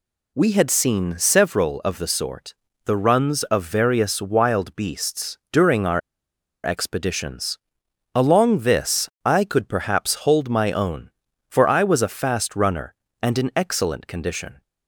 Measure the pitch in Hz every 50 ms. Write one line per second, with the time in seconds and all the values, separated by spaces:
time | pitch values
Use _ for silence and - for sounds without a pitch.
0 | _ _ _ _ _ _ _ 127 175 156 98 202 160 127 - - - 131 110 98
1 | 90 87 85 82 - - - 190 208 - - 104 87 76 71 - - 98 90 -
2 | 85 80 - - 80 65 65 - _ - - _ _ _ _ _ _ - 107 101
3 | 98 113 120 127 139 143 147 143 - - 110 101 90 80 104 107 113 123 127 117
4 | 107 101 - - 104 95 104 110 117 123 117 101 90 - _ - 107 90 69 -
5 | - - - - - - - _ _ _ - 147 180 180 131 107 98 90 85 87
6 | _ _ _ _ _ _ _ _ _ _ _ _ - - 87 - - - - 92
7 | 85 92 85 - - 71 65 64 - - - _ _ _ _ _ _ _ _ _
8 | _ _ _ 120 117 139 165 196 226 240 220 151 110 123 110 76 69 - - -
9 | - - _ _ _ 120 147 190 208 _ - 135 101 _ - 92 - - 101 92
10 | _ - - - - 143 151 156 139 120 120 110 107 104 - 95 101 90 80 65
11 | 58 - _ _ _ _ _ _ _ _ - - 131 - 135 160 202 202 175 127
12 | 113 98 - - - 131 123 110 - - - 101 104 98 90 78 64 - _ _
13 | _ _ _ _ - 117 120 131 127 127 _ - 185 _ - - 98 85 76 62
14 | - - - 87 80 90 85 - - 73 69 _ _ _ _ _ _